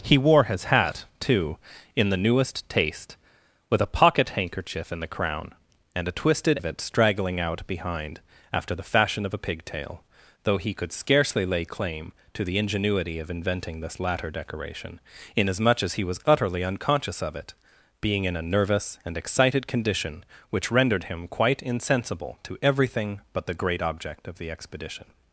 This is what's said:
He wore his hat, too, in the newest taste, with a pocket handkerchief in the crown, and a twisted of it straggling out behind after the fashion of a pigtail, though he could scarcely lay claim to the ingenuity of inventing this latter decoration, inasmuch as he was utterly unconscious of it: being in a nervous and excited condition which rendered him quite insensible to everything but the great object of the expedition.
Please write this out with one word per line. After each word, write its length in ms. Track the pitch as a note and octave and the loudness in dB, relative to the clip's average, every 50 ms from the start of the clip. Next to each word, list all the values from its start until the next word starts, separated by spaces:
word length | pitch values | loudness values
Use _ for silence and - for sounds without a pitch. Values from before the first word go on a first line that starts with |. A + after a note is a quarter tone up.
| - | 8
He 140 | - D3+ | 8 6
wore 280 | C3+ C3 D#3 D#3+ D3 - | 8 8 8 8 8 6
his 200 | - G2+ F#2 - | 4 0 -4 2
hat, 400 | - C#3+ B2 G#2 D#2 - - - - _ _ | 4 4 4 4 2 -2 -8 -14 -16 _ _
too, 380 | - - B2+ G2 E2 D2 D#2+ - _ - - - - _ _ | 0 2 2 2 2 -2 -4 -8 _ -20 -20 -20 -20 _ _
in 140 | - G#2 G2 | 2 2 2
the 80 | G2 | 2
newest 500 | F2+ F#2+ A2+ A#2+ C3 C3 - - - - | 2 2 4 4 4 2 0 -4 -12 -12
taste, 500 | _ - A2 E2+ D#2 - - - - - _ _ _ _ _ _ _ _ _ _ _ | _ 0 0 0 0 -4 -10 -16 -18 -20 _ _ _ _ _ _ _ _ _ _ _
with 120 | A2+ G2 | 2 2
a 100 | G2+ - | 2 0
pocket 380 | - - E3 E3+ - - G#2+ - | 4 6 6 6 6 4 0 0
handkerchief 640 | - A2 F#2+ F2 - F#2+ F2+ - - - - - | -2 -4 -4 -4 -6 -8 -8 -6 -8 -8 -6 -6
in 80 | - E2 | -6 -8
the 80 | E2 | -6
crown, 460 | D#2+ - - F#2 D#2+ D2+ D#2 D#2 D2+ - _ _ _ _ _ _ _ _ | -8 -4 -4 -2 -2 -2 -6 -8 -12 -18 _ _ _ _ _ _ _ _
and 120 | F2+ F2 | -4 -4
a 100 | E2+ - | -4 -6
twisted 420 | - - D#3 D3+ - - E3 D3+ | 0 0 0 0 2 2 0 0
of 80 | - F2 | 0 -2
it 160 | E2 D2 - | -6 -6 -6
straggling 600 | - - - - A2+ G#2+ G2 G2+ F#2+ F#2 F2+ F2 | -10 -2 2 4 4 4 4 2 -2 -2 -2 -2
out 260 | F2 E2 E2 E2+ - | -2 -2 -4 -6 -6
behind 540 | - F#2+ F2 - F2+ E2+ D#2 D#2 D2+ F2 - _ _ _ - _ _ | -8 -8 -6 -4 -6 -4 -4 -6 -8 -10 -14 _ _ _ -20 _ _
after 240 | - F#2 - - F#2 | -4 -4 -2 -4 -6
the 140 | E2 - - | -6 -4 2
fashion 360 | - A2+ G#2+ G2+ - G#2+ G2+ | 4 4 4 4 0 -4 -4
of 80 | F#2+ G#2+ | -4 -4
a 40 | |
pigtail, 680 | G2+ - - E2+ D#2+ - - - D#2 C#2+ - - - _ _ _ _ - - _ _ _ | -4 -4 -6 -6 -6 -8 -10 -8 -8 -8 -8 -12 -14 _ _ _ _ -20 -20 _ _ _
though 140 | A2 G2+ | 0 0
he 160 | F#2+ - A2 F#2 | 0 0 -4 -4
could 180 | - - E2+ | -4 -6 -6
scarcely 520 | - - - - C3+ C#3+ C#3 - - A2 F#2+ | -6 -10 2 4 4 4 4 4 0 0 0
lay 200 | F#2 F#2 E2+ E2+ | 2 0 -2 -2
claim 480 | - - - G#2+ F2 D#2+ D#2 D#2+ E2+ - _ _ _ _ | -4 -6 -4 -4 -4 -4 -6 -10 -12 -14 _ _ _ _
to 100 | - G2+ | -4 -2
the 140 | F2 F2+ | 0 2
ingenuity 600 | G2+ G#2+ G2 G#2 G2+ G2 G#2 G#2 F#2+ E2 F2 E2 | 0 0 2 0 0 2 2 2 2 0 -2 -4
of 120 | D#2+ D#2 D#2+ | -6 -6 -6
inventing 500 | F2 E2+ E2 F2+ F2+ F2+ - F2 D#2+ D#2+ | -6 -4 -2 -2 -2 -2 -4 -8 -8 -8
this 200 | D#2+ E2 - - | -8 -10 -6 -4
latter 300 | F#2 F2+ F2 E2 - D#2+ | -2 -2 -2 -2 -4 -6
decoration, 680 | D#2 D#2+ D#2 - - D#2 D2+ D2 - - - - E2 - _ - - - - - - | -6 -8 -8 -8 -10 -10 -8 -10 -10 -12 -12 -14 -14 -16 _ -20 -20 -20 -20 -4 0
inasmuch 460 | - G2+ F#2+ F#2 G2 A2 A#2 A#2+ - | 0 2 2 0 2 4 4 4 4
as 120 | G#2 F2+ - | 0 -2 -2
he 100 | - G2 | -2 -2
was 160 | F2 F2+ - - | -2 -4 -2 4
utterly 380 | D3+ D3+ D3 B2 F#2 F2+ F2+ F2+ | 4 4 4 4 -2 0 -2 -2
unconscious 580 | F#2 G2 G2 - - C#3+ C#3+ - - - - | -2 -4 -2 0 0 0 0 0 -6 -6 -6
of 140 | F2+ D#2 D2+ | -6 -6 -6
it: 180 | D#2 - - - _ _ _ _ _ _ _ _ _ | -8 -10 -12 -18 _ _ _ _ _ _ _ _ _
being 260 | - G#2+ G2+ G2+ F#2+ | -2 0 0 2 0
in 100 | F#2 F2 | 0 -2
a 80 | E2 D#2+ | -2 -2
nervous 560 | E2 F#2 G#2 G2+ G2 G#2 G#2 - - - - _ | 2 2 2 4 4 2 0 0 -4 -14 -10 _
and 140 | E2+ E2 | -8 -8
excited 480 | E2+ - - - - B2+ B2+ B2+ C#3 - | -6 -8 -2 2 4 4 4 4 0 -2
condition 580 | - - A#2+ G#2+ A2 F#2+ - - D#2+ D2 F2+ - _ - - - _ | 0 -2 0 0 0 0 -2 -4 -6 -8 -10 -16 _ -20 -20 -10 _
which 180 | - F#2+ - - | -4 -2 -2 2
rendered 360 | A2+ B2 C3 B2+ G#2+ F2+ - | 4 4 4 4 2 0 -2
him 200 | - F2+ E2+ F2 | -4 -8 -8 -8
quite 380 | - - - A2+ A#2+ C#3 - - | -10 -2 2 2 2 2 0 -2
insensible 720 | C3 A#2+ A#2+ - - C#3+ D3+ D3+ - F#2+ D#2+ D#2+ B1+ A#1+ _ - | -4 -4 -4 0 2 0 0 2 -4 -6 -6 -6 -10 -12 _ -12
to 140 | - F#2 - | -12 -8 0
everything 600 | - C#3+ C3+ C#3 C3 B2 - A#2 G#2+ G#2 G2+ G2+ - _ _ | 2 2 4 4 0 2 0 -4 -4 -4 -6 -8 -12 _ _
but 140 | F#2 - | -6 -4
the 60 | - F2 | -4 -4
great 260 | E2+ G2+ F2+ F2 E2+ | -2 0 0 0 0
object 460 | F2 E2 D#2 D#2+ - D#2 D2+ - - | -2 -2 -2 -4 -8 -10 -10 -10 -14
of 100 | F#2+ E2+ | -14 -12
the 140 | - E2+ D#2+ | -10 -8 -8
expedition. 540 | D#2+ - - - - D2+ D2+ D2+ - - - - _ _ _ _ | -8 -10 -12 -14 -12 -10 -10 -10 -12 -14 -16 -18 _ _ _ _